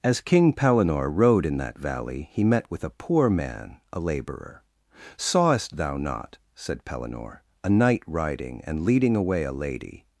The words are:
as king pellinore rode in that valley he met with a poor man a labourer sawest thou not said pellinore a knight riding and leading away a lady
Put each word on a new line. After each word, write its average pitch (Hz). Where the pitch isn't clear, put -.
as 123
king 170
pellinore 85
rode 104
in 73
that 64
valley 65
he 107
met 113
with 82
a 90
poor 151
man 64
a -
labourer 76
sawest 170
thou 71
not 69
said -
pellinore 58
a 95
knight 117
riding 76
and 78
leading 120
away 90
a 67
lady 67